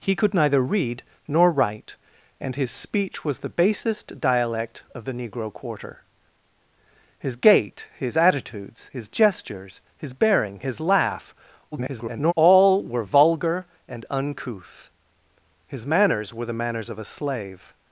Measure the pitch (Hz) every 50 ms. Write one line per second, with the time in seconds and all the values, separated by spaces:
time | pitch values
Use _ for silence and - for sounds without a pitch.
0 | - 196 190 - 220 202 - 185 151 147 139 135 127 135 190 214 139 117 120 -
1 | _ _ _ _ _ - 143 165 175 175 160 139 123 104 107 104 - - - _
2 | _ _ _ _ _ _ _ _ - 135 127 143 139 123 - - - - - 202
3 | 196 - - - - 156 127 - - 120 - - 170 208 208 - - 226 214 -
4 | - - - - - 139 127 123 120 117 117 113 117 - _ - - _ - 127
5 | 107 123 123 120 123 110 - 123 110 110 - - - 123 110 101 - 110 110 -
6 | _ _ _ _ _ _ _ _ _ _ _ _ _ _ _ _ _ _ _ _
7 | _ _ _ _ - 139 120 123 - 214 202 139 104 104 _ - - - _ -
8 | 139 123 113 160 165 180 160 135 - - - 104 98 - - - - - - 131
9 | 110 - - - 220 208 185 - - - 104 95 95 95 - - _ _ _ _
10 | - 135 127 _ 220 220 208 143 110 98 101 98 - 135 117 - 156 170 196 175
11 | 131 107 95 90 - - - _ _ - - _ _ _ 151 131 123 - 135 110
12 | 120 113 117 120 139 165 170 165 156 175 190 185 196 196 190 196 - 151 117 120
13 | 107 90 117 139 147 165 165 147 170 165 165 185 180 _ _ _ _ - 120 117
14 | 117 - 143 135 139 147 143 - - 135 110 92 85 - - - - - _ _
15 | _ _ _ _ _ _ _ _ _ _ _ _ _ _ 143 120 110 135 156 180
16 | 208 180 123 107 107 98 113 113 120 110 117 113 117 117 113 113 107 113 107 101
17 | 104 - - - 151 143 135 117 101 95 95 90 - - _ _ _ _